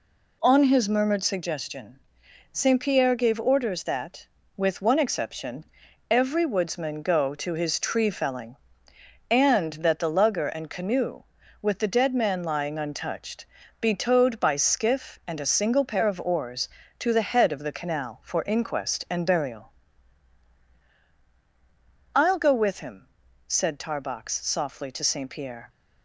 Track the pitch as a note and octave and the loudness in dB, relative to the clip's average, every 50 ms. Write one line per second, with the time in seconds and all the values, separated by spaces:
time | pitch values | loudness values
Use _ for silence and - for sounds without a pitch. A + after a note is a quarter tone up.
0 | _ _ _ _ _ _ _ _ - B3+ C4 C#4+ C#4+ C4 C4+ C4 G#3 G3 G#3+ G#3 | _ _ _ _ _ _ _ _ 4 6 6 8 8 6 6 4 4 2 0 2
1 | G#3+ G#3 G#3 G3 G3 - G3+ F#3 D#3 F3 D#3 C#3 - - - C3+ A2+ G2+ C3 - | 2 2 0 0 0 -2 -4 -2 -4 -4 -4 -4 -6 -10 -10 -12 -12 -14 -18 -20
2 | _ _ _ _ _ - - - - _ - - - C4+ C4 B3+ - C#4 C4+ C4 | _ _ _ _ _ -20 -20 -20 -20 _ -8 0 2 4 4 4 2 2 4 4
3 | B3+ B3+ B3 A#3 A#3+ A3+ A3 A3 - - C4+ C#4 B3+ G#3+ F#3 - - - D3 B2+ | 4 4 2 2 2 0 0 2 2 2 2 2 2 -2 -4 -4 -4 -4 -4 -4
4 | C3 F3+ - - - _ _ _ _ _ _ - G3 F#3+ F#3 - F#3+ A3 C4 D#4+ | -4 -8 -12 -18 -20 _ _ _ _ _ _ -2 -2 -2 -2 0 0 2 2 2
5 | C#4+ - - - A#2 - - - - B2+ A#2 D3+ D#3 _ _ - - - _ _ | 2 0 -2 -4 -6 -6 -6 -10 -8 -8 -8 -10 -14 _ _ -20 -20 -20 _ _
6 | _ _ A3+ B3 C4 C4 D4 E4+ E4+ D4 A3 F#3 F3 E3+ - - E3 D#3 D3+ D3+ | _ _ 2 2 2 2 0 0 0 2 2 0 0 0 -4 -6 -6 -6 -6 -4
7 | D3+ F#3 F3 D#3 C#3 C3+ D3 - - F3+ E3 D#3+ E3+ D#3+ - - - - - A#3 | 0 2 2 2 2 0 -2 -6 -6 -6 -4 -2 -2 -2 -2 -4 -4 -2 0 0
8 | A3 G#3+ F3 - - C#3 B2+ B2+ A#2 A2+ B2+ _ _ _ _ _ _ - _ - | 0 0 0 -2 -4 -4 -4 -6 -10 -12 -16 _ _ _ _ _ _ -20 _ -20
9 | - - - _ _ _ A3+ B3+ C#4 C#4+ B3+ G#3 E3 D#3+ D3+ D3+ D#3+ E3 D#3 _ | -20 -20 -20 _ _ _ 2 4 6 6 4 4 2 -2 -4 0 2 2 2 _
10 | E3+ D#3+ D#3 F3+ G#3 A3+ G3+ F3+ D3+ C3+ - D#3+ D#3+ D3 - - F3+ F#3+ A#3+ C4+ | 0 0 4 4 4 4 2 0 -4 -4 -4 -6 -10 -8 -8 -6 -4 -2 0 0
11 | A#3+ D3 C#2 - - _ _ _ _ - - _ - G#3 G3+ _ A3 G3 F3 A#3+ | 0 -2 -6 -10 -18 _ _ _ _ -20 -20 _ -2 -2 -2 _ -2 0 2 2
12 | B3+ C#4 B3+ B3 A3+ G#3 F#3+ F3+ F3 E3 D3+ D3 C#3+ D3 D3+ D#3 D3+ D3 C#3+ - | 2 2 2 0 0 0 0 -2 -2 -2 -2 -2 -2 -2 -4 -4 -4 -4 -6 -6
13 | E3 D#3 G2+ - - - - - - _ _ - - - _ _ - A3+ G#3 F#3+ | -6 -6 -8 -8 -10 -16 -16 -16 -18 _ _ -20 -20 -20 _ _ 0 0 0 0
14 | - A#3 B3+ B3 B3 C4 A3+ G#3 - D#3 C#3+ C#3+ - - - - - A3 C4 C4+ | 0 2 4 4 4 4 2 0 0 0 0 0 -2 -2 -2 0 0 0 0 0
15 | - - - _ _ - E3 D3+ C#3+ - - - G#3 A3 A#3+ C#4 C4+ - A3 G3 | -4 -16 -20 _ _ -8 -8 -6 -4 -2 -2 0 0 2 2 2 0 0 0 0
16 | A3+ G#3+ F#3+ F3 E3 F3 F3 D#3+ C3 A#2+ B2 - - - - - - _ _ _ | 0 0 -2 -2 -2 -2 -2 -2 -2 -6 -8 -8 -10 -10 -10 -20 -20 _ _ _
17 | - A#3+ A3+ A3+ G#3 - - B3 A3+ F3+ D3+ C3 D3 D3+ - - - F3 D#3+ D3 | -2 0 0 0 0 2 4 4 4 4 2 -2 -4 -6 -6 -6 -6 -4 -4 -4
18 | C3 A#2+ A2+ - _ - - E3+ - - G#3+ A#3 A3+ - - G#2+ F#2+ - - - | -4 -6 -10 -14 _ -4 -4 -2 0 0 0 0 0 -2 -4 -4 -2 -4 -6 -8
19 | - _ F3+ F3 E3+ F3+ F3+ E3 D3 C3 A2+ G#2+ G#2 - _ _ _ _ _ _ | -6 _ -4 -2 2 2 2 2 0 -2 -8 -12 -16 -20 _ _ _ _ _ _
20 | _ _ _ _ _ _ _ _ _ _ _ _ _ _ _ _ _ _ _ _ | _ _ _ _ _ _ _ _ _ _ _ _ _ _ _ _ _ _ _ _
21 | _ _ _ _ _ _ _ _ _ _ _ _ _ _ _ _ _ _ _ _ | _ _ _ _ _ _ _ _ _ _ _ _ _ _ _ _ _ _ _ _
22 | _ _ _ C4+ D4+ F4+ F#4+ E4 - D4 C4+ A#3 G#3+ G3+ F#3 - D#3+ C3 G2+ F#2 | _ _ _ 4 4 4 2 4 4 2 4 4 2 0 0 -4 -12 -12 -14 -16
23 | - _ _ _ _ _ _ _ _ _ - - - E3 D3 - - D#3+ D3+ C#3+ | -20 _ _ _ _ _ _ _ _ _ -2 -2 -2 -2 -4 -6 -8 -6 -6 -6
24 | C3+ C#3 B2 A2+ - - - - - - - F3+ D3 C3+ - - D3 C3 B2+ - | -4 -6 -8 -8 -8 -10 -10 -8 -6 -4 -4 -4 -4 -4 -6 -10 -12 -10 -8 -4
25 | D3 - - D3 C3+ C3 - - C#3 C3 A#2+ A#2 A#2+ - _ _ _ _ _ _ | -4 -2 -2 -2 -6 -8 -8 -10 -10 -10 -10 -14 -16 -20 _ _ _ _ _ _